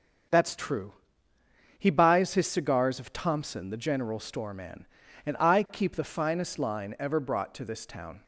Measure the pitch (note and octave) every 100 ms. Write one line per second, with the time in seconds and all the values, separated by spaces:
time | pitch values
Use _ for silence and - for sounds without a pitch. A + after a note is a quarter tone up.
0 | _ _ _ E3+ - - - B2+ G2+ -
1 | _ _ _ _ _ _ _ _ G3 C#3+
2 | E3 F3 F#3 F#3+ E3 - C#3 B2+ C3 B2+
3 | A#2+ - F3 D3+ C#3+ G#2+ F#2+ A2 D3+ C#3
4 | A#2 A2 - C3+ G#2+ G2 F2 - - _
5 | - - - C#3 E3 F#3+ G3+ - F#3+ -
6 | C#3+ - D#3 E3+ F3 - B2 G#2+ G2+ A2
7 | C#3 D#3 C3+ A2 F#2 - A2+ A2 - E2+
8 | E2 D#2